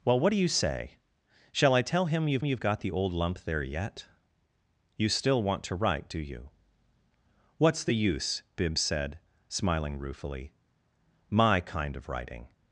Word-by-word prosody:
Well, 125 0 +4
what 195 +7 +5
do 215 - +2
you 185 -3 +4
say? 65 - 0 0.5
Shall 140 -2 +6
I 125 - +6
tell 175 +9 +1
him 160 -1 0
you've 140 -1 +1
you've 135 -5 -1
got 105 0 0
the 95 - -4
old 95 -1 -1
lump 85 +2 -2
there 80 -3 -2
yet? 65 0 -6 0.9
You 110 0 +1
still 130 +2 +3
want 100 -1 -1
to - - -4
write, - - 0
do - - -7
you?" 70 -6 -10 1.1
"What's 160 +1 +4
the - - +2
use?" 105 -5 0
Bibbs 80 -2 +1
said, 75 +1 -1 0.3
smiling 75 -4 -1
ruefully. 70 +1 -9 0.8
"My 110 -3 +6
kind 75 -5 -6
of 70 - -13
writing!" - - -8
95 Hz, 165 wpm, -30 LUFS, -, 1.1 s, Shall